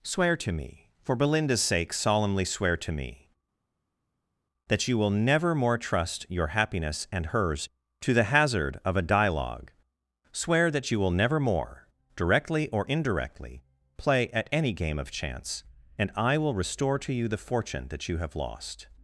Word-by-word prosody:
"Swear 175 -2 +2
to - - -4
me, 80 -6 -9
for 130 - -1
Belinda's 145 -4 +3
sake 85 -2 +2
solemnly 105 -3 +2
swear 90 -1 +1
to 85 - -7
me, 65 -6 -9 1.4
that - - +2
you 125 -2 +1
will 105 -1 +2
never 145 +12 +3
more 120 -5 +2
trust 85 -6 -2
your 85 -3 -2
happiness 80 -5 -1
and 90 -5 -4
hers 80 -5 -1 0.3
to 130 - +2
the 120 -1 +6
hazard 115 - +3
of 95 - -1
a 95 - +3
dialogue 80 -11 +1 0.6
swear 170 0 +3
that 145 -3 -2
you 115 -3 +1
will 95 -1 +2
never 105 - +3
more, 115 - -2 0.3
directly 150 - +2
or 105 -4 -2
indirectly, 135 - -3 0.3
play 130 -5 +2
at 110 -2 -2
any 145 -5 +2
game 80 -4 -4
of 70 - -8
chance, - - -6 0.3
and 100 - 0
I 125 +8 +3
will 150 -2 0
restore 135 +9 -1
to 135 - -5
you 120 -2 -1
the 110 - -2
fortune 105 - -4
that - - -8
you 85 -2 -3
have 80 -3 -7
lost." - - -8
105 Hz, 165 wpm, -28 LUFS, 85-140 Hz, 1.4 s, the